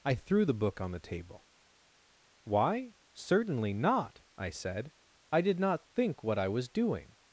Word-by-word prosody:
I 140 -2 +3
threw 200 - +3
the - - +3
book 105 -3 -1
on 95 -1 -4
the 90 - -7
table. 85 0 -11 1.0
"Why, 205 - +2 0.2
certainly 160 - +1
not," 105 - +1
I - - -5
said, - - -6 0.4
"I 160 +1 +6
did 195 0 +2
not 185 -4 0
think 235 - 0
what 110 -2 0
I 95 0 +1
was 125 +5 -1
doing." 220 - -1
140 Hz, 165 wpm, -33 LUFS, -, 1.0 s, I